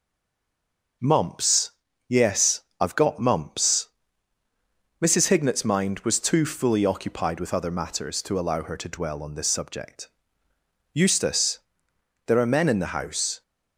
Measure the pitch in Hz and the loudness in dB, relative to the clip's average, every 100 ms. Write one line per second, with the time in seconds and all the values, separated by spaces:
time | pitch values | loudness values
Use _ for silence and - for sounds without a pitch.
0 | _ _ _ _ _ _ _ _ _ _ | _ _ _ _ _ _ _ _ _ _
1 | 127 151 87 - - - - _ _ _ | 2 4 2 -2 0 0 -2 _ _ _
2 | _ 123 113 95 - - _ _ 92 - | _ 4 4 4 0 0 _ _ -2 2
3 | 151 - 123 92 73 - - - - _ | 0 2 0 0 -2 -2 0 0 -4 _
4 | _ _ _ _ _ _ _ _ _ _ | _ _ _ _ _ _ _ _ _ _
5 | 165 180 - 185 139 - 110 98 98 98 | 2 2 4 4 2 0 0 0 0 -2
6 | 113 - - 165 147 - 127 110 98 92 | -2 -2 2 2 0 0 2 4 2 0
7 | 101 - 85 85 87 95 85 87 82 - | -6 -4 -4 -2 -4 -2 -2 -4 -4 -6
8 | 71 - - 95 85 80 78 80 87 - | -6 -8 -4 -2 0 -2 -4 -10 -10 -6
9 | 82 76 76 76 - - 76 - - - | -6 -6 -8 -6 -4 -4 -6 -10 -12 -16
10 | - _ _ _ _ _ _ _ _ 147 | -20 _ _ _ _ _ _ _ _ 2
11 | 190 - 85 - - - _ _ _ _ | 2 2 0 0 -2 -4 _ _ _ _
12 | _ _ - 117 120 139 165 104 76 71 | _ _ 2 2 4 2 2 0 -2 -6
13 | 67 - - - _ _ _ | -6 -6 -6 -8 _ _ _